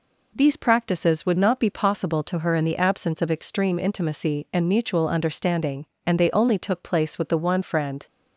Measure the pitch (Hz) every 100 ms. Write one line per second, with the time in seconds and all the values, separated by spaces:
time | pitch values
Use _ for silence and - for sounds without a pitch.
0 | _ _ _ 214 285 - - 233 - 185
1 | 170 160 - 175 196 254 214 - 202 208
2 | 160 160 - 170 170 165 160 - 185 196
3 | 170 160 160 160 - - 196 175 190 -
4 | 160 151 156 147 - 180 170 208 226 175
5 | 160 160 156 - 180 170 156 135 - _
6 | - 175 - 202 247 196 - 185 - 170
7 | 156 - 165 160 170 185 185 160 143 135
8 | - _ _